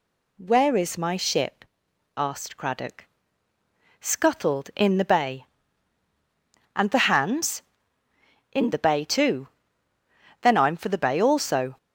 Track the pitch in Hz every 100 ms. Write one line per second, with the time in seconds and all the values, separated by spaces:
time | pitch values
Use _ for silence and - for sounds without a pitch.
0 | _ _ _ _ 185 233 285 233 175 -
1 | 165 185 - 156 131 _ - _ _ _
2 | _ - 143 139 - - 143 127 127 -
3 | _ _ _ _ _ _ _ _ _ _
4 | - - 320 - 170 139 - - 202 190
5 | 190 180 139 131 - _ _ _ _ _
6 | _ _ _ _ _ _ _ - 196 247
7 | 202 156 147 285 - - _ _ _ _
8 | _ _ _ _ _ 269 254 151 160 151
9 | 151 - 285 139 139 _ _ _ _ _
10 | _ _ - _ 247 208 135 170 208 185
11 | 131 147 233 294 - 139 127 131 _